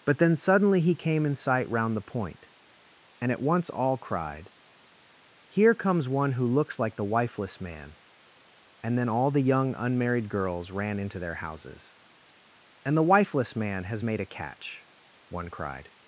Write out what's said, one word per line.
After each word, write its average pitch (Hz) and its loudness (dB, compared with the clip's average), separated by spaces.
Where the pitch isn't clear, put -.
But 143 2
then 170 6
suddenly 190 4
he 165 4
came 156 0
in 143 0
sight 127 0
round 113 0
the 107 -2
point, - -8
and 123 0
at 117 -2
once 165 0
all 131 -2
cried: 80 -8
"Here 220 6
comes 175 0
one 139 2
who 120 0
looks 147 0
like 110 -2
the 101 -2
wifeless 113 -2
man." 78 -12
And 117 0
then 123 0
all 123 2
the 143 2
young 131 2
unmarried 120 0
girls 92 -4
ran 101 -4
into 98 -6
their 85 -6
houses. - -12
"And 147 0
the 160 4
wifeless 185 4
man 101 -2
has 104 -6
made 110 -2
a 95 -8
catch," - -12
one 87 -8
cried. 69 -10